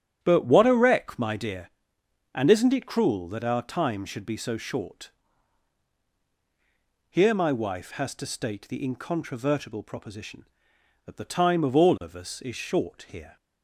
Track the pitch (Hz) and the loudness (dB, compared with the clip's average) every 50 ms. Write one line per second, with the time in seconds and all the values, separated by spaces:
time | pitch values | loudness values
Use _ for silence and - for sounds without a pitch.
0 | _ _ _ _ _ 175 175 160 - 120 131 185 220 254 254 233 240 254 226 - | _ _ _ _ _ 2 2 4 6 6 6 8 8 6 6 6 6 4 4 2
1 | - - - - 120 107 107 104 113 110 95 92 87 _ _ _ _ _ _ _ | 0 -8 -6 -4 -4 -4 -2 -4 -4 -6 -6 -8 -12 _ _ _ _ _ _ _
2 | _ _ _ _ _ _ _ - 131 151 214 214 233 254 262 254 - - - 226 | _ _ _ _ _ _ _ 2 6 6 6 6 6 2 2 2 -2 -4 0 2
3 | 226 165 107 95 87 85 101 113 117 120 120 120 117 - - 180 165 127 107 98 | 2 2 2 0 -6 -8 -8 -4 -2 -2 -2 -2 -4 -4 -4 -2 -2 -2 -2 -4
4 | 98 - - 117 98 113 110 104 - 131 117 110 - - - 127 92 82 - _ | -8 -8 -10 -10 -8 -8 -8 -6 -6 -6 -6 -6 -6 -6 -6 -6 -6 -6 -12 _
5 | - - _ _ _ _ _ _ _ _ _ _ _ _ _ _ _ _ _ _ | -20 -20 _ _ _ _ _ _ _ _ _ _ _ _ _ _ _ _ _ _
6 | _ _ _ _ _ _ _ _ _ _ _ _ _ _ _ _ _ _ _ _ | _ _ _ _ _ _ _ _ _ _ _ _ _ _ _ _ _ _ _ _
7 | _ _ _ 160 185 226 226 190 175 156 139 113 107 101 92 90 82 - - - | _ _ _ 4 4 4 4 2 2 0 0 0 -2 -4 -4 -6 -10 -12 -8 -8
8 | 139 - - - 139 131 - - - 113 104 98 - _ 127 127 143 131 123 - | -8 -8 -8 -10 -10 -10 -8 -8 -6 -6 -6 -8 -10 _ -8 -6 -6 -6 -6 -8
9 | - - 170 165 143 - 139 117 120 143 147 139 - 117 113 107 - - - 117 | -8 -6 -6 -6 -6 -6 -10 -4 -2 -2 -2 -2 -4 -10 -12 -12 -10 -10 -14 -14
10 | - 117 98 107 101 - - - _ _ _ _ _ _ _ _ _ _ _ _ | -14 -14 -14 -14 -14 -14 -18 -18 _ _ _ _ _ _ _ _ _ _ _ _
11 | _ - - - 107 _ - 175 175 175 175 170 151 131 120 151 170 180 143 98 | _ -20 -14 -14 -14 _ -2 0 2 2 2 2 0 2 4 6 6 6 4 2
12 | 90 82 82 87 90 - - - - 127 110 - - - - 175 104 87 _ - | -4 -14 -14 -14 -14 -12 -14 -12 -12 -12 -10 -10 -8 -2 -2 -2 -2 -4 _ -18
13 | - - - 87 76 76 _ _ _ _ _ _ | -20 -16 -16 -16 -16 -18 _ _ _ _ _ _